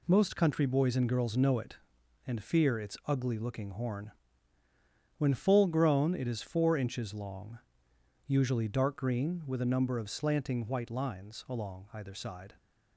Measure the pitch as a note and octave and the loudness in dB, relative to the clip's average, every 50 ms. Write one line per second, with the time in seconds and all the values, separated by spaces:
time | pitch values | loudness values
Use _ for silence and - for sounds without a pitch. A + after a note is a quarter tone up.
0 | _ - F3 G#3 G#3 - - - E3 D3+ - - C#3+ B2+ B2+ C3+ C3+ B2+ A#2 C3 | _ 4 4 4 4 2 0 2 2 2 2 2 0 2 2 2 2 2 2 2
1 | B2 A2+ B2+ B2+ A#2+ A2+ G#2 B2+ C3 C#3 C3 A2+ G#2 - - - _ _ _ _ | 2 2 2 0 0 0 2 2 4 4 2 0 -2 -8 -16 -20 _ _ _ _
2 | _ _ _ _ _ - B2 G#2+ - - - E3 D#3 C#3 A#2+ A2 G#2+ G2 - - | _ _ _ _ _ -6 -6 -6 -4 0 2 4 4 4 2 0 -4 -8 -10 -10
3 | _ - D3 C3 B2 B2 A#2 G#2+ A2 A#2+ A2+ - G#2 G2 F2+ G2+ A#2+ A#2+ G#2 G2+ | _ -4 -2 -2 0 -2 -2 -2 -4 -6 -4 -6 -8 -6 -6 -4 -4 -4 -4 -6
4 | G#2 G#2+ - _ _ _ _ _ _ _ _ _ _ _ _ _ _ _ _ _ | -8 -12 -14 _ _ _ _ _ _ _ _ _ _ _ _ _ _ _ _ _
5 | _ _ _ _ D3+ C#3 C3+ - - G3 G3 G#3 G3+ F3+ D#3+ D#3+ E3 D#3+ C#3+ C#3 | _ _ _ _ 2 2 2 2 4 6 6 6 6 4 4 4 4 6 6 4
6 | C#3+ D#3+ F3+ D3 C3 A#2+ A#2 A2 - - - E3+ E3 E3 E3 C#3+ B2+ A#2 - B2+ | 4 2 0 0 -2 -4 -4 -4 -8 -4 0 2 2 2 2 2 0 -2 -2 -4
7 | A#2 G2+ G#2 G#2 G2+ G2 F#2+ F#2+ G2 G#2 A#2 A#2 _ _ _ _ _ _ _ _ | -6 -6 -6 -6 -8 -8 -8 -10 -12 -12 -14 -16 _ _ _ _ _ _ _ _
8 | _ _ _ _ _ - C3+ C3+ C3+ A#2+ C3 A#2 A2+ G#2+ G2+ C3+ C3 C#3 C3+ - | _ _ _ _ _ 0 2 2 4 2 2 0 0 0 0 0 0 0 0 -2
9 | C3+ C3 B2 A#2+ C3+ E3 F3+ F3 D#3 C#3 C3 A#2+ B2 B2 B2+ B2+ C3 B2 B2+ A#2 | -2 0 0 2 0 0 -2 -4 -4 -4 -4 0 2 2 2 2 2 2 0 -4
10 | A2 G2+ - - - D3+ D3+ D3 C3 - B2+ A#2+ A2+ G#2 C3 B2 A#2+ - A#2 B2+ | -4 -6 -6 -2 0 0 0 0 0 0 -2 -2 -2 -2 -2 -4 -4 -4 -4 -4
11 | C#3 C3+ G2 F#2 F#2+ G#2 G#2+ - - - C3 A#2 G#2+ G2 F#2 F#2 F#2+ - - A2 | -2 -4 -4 -6 -10 -14 -14 -14 -8 -6 -4 -4 -4 -6 -8 -10 -14 -12 -12 -12
12 | G2+ G2 F#2+ - - A2+ F#2 F2+ F#2+ G2+ - _ _ _ _ _ _ _ _ | -10 -10 -12 -10 -10 -10 -10 -10 -14 -16 -18 _ _ _ _ _ _ _ _